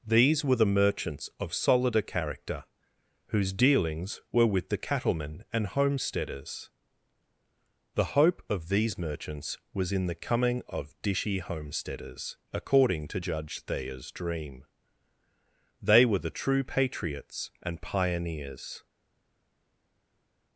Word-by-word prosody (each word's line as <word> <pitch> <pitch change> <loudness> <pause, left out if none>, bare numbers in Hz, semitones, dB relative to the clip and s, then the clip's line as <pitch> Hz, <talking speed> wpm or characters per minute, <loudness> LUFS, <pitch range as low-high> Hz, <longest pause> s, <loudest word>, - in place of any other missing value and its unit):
These 125 +8 +6
were 130 -2 +4
the 115 -2 +5
merchants 100 -7 +1
of - - -5
solider 125 -3 +4
character, 80 -6 -4 0.6
whose 100 -3 0
dealings 95 - +3
were 120 -1 +6
with 95 -4 0
the - - +1
cattlemen 75 +4 -2
and 110 -2 +1
homesteaders. 140 - -2 1.2
The - - 0
hope 165 +5 +6
of 90 -6 -3
these 105 0 +2
merchants 75 -3 -5 0.2
was 95 -1 -1
in 95 -2 0
the 85 - -2
coming 125 +6 0
of 80 +3 -7
dishy 100 -1 0
homesteaders, 75 -5 -6
according 120 - +3
to - - -3
Judge 80 -3 -4
Thayer's 65 -1 -5
dream. 75 -6 -6 1.2
They 110 +4 +8
were 105 -5 +2
the 80 - -4
true 135 0 +1
patriots 125 - -2
and 85 -1 -5
pioneers. 85 -6 -3
95 Hz, 115 wpm, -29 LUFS, 80-120 Hz, 1.2 s, They